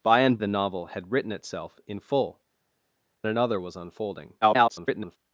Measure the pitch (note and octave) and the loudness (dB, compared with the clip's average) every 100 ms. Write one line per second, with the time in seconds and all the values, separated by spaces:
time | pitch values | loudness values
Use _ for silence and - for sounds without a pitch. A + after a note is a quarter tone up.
0 | A2+ A#2+ C3 A#2 G#2 G2+ G2 F#2 E2+ G2+ | 6 6 6 4 0 0 -2 -4 -8 -10
1 | F#2 B2+ G#2 G2 - F2+ E2 _ - G2+ | -4 -4 -4 -10 -10 -10 -12 _ -12 -12
2 | _ C#3+ F#2 - _ _ _ _ _ _ | _ -2 -2 -6 _ _ _ _ _ _
3 | _ _ A2 A2+ A#2+ G#2 F2+ F2+ F2 - | _ _ -2 0 2 0 -4 -12 -14 -8
4 | G#2 F#2 D2 _ - - A#2 - E2+ - | -8 -8 -16 _ 2 4 2 0 -6 -6
5 | F#2+ _ _ | -10 _ _